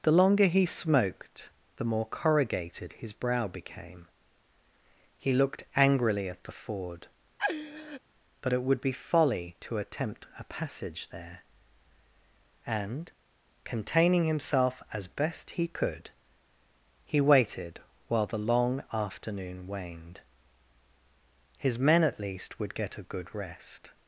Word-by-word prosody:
The 155 Hz, -, +5 dB
longer 190 Hz, +4 st, +7 dB
he 185 Hz, +1 st, +4 dB
smoked 140 Hz, -, +1 dB, 0.3 s
the -, -, -4 dB
more 110 Hz, -1 st, 0 dB
corrugated 125 Hz, -, 0 dB
his 110 Hz, -2 st, -9 dB
brow 120 Hz, 0 st, -1 dB
became. 90 Hz, -1 st, -13 dB, 1.1 s
He 135 Hz, -, 0 dB
looked 135 Hz, +1 st, +2 dB
angrily 120 Hz, -8 st, +4 dB
at 90 Hz, 0 st, -12 dB
the -, -, -11 dB
ford, 90 Hz, -5 st, -8 dB, 1.3 s
but 130 Hz, -2 st, 0 dB
it 125 Hz, 0 st, +1 dB
would 135 Hz, +1 st, +2 dB
be 135 Hz, -, +1 dB
folly 130 Hz, -, +1 dB
to -, -, -5 dB
attempt -, -, -5 dB
a -, -, -9 dB
passage -, -, -6 dB
there, -, -, -13 dB, 1.2 s
and, 115 Hz, -, -4 dB, 0.5 s
containing 165 Hz, -, +3 dB
himself 135 Hz, -5 st, +2 dB
as 100 Hz, -4 st, -4 dB
best 155 Hz, -, -3 dB
he 170 Hz, -1 st, -1 dB
could, 170 Hz, -, -4 dB, 1.0 s
he 145 Hz, -, +2 dB
waited 130 Hz, -, +4 dB, 0.3 s
while 110 Hz, -2 st, +2 dB
the 110 Hz, 0 st, -4 dB
long 120 Hz, +4 st, +2 dB
afternoon 95 Hz, -3 st, -5 dB
waned. 85 Hz, -3 st, -9 dB, 1.4 s
His 130 Hz, -5 st, +1 dB
men 155 Hz, +6 st, +6 dB
at 150 Hz, -, +1 dB
least 95 Hz, -2 st, -6 dB
would -, -, -4 dB
get -, -, -4 dB
a -, -, -9 dB
good 90 Hz, +3 st, -8 dB
rest. 90 Hz, -6 st, -8 dB
120 Hz, 120 wpm, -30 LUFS, 95-145 Hz, 1.4 s, longer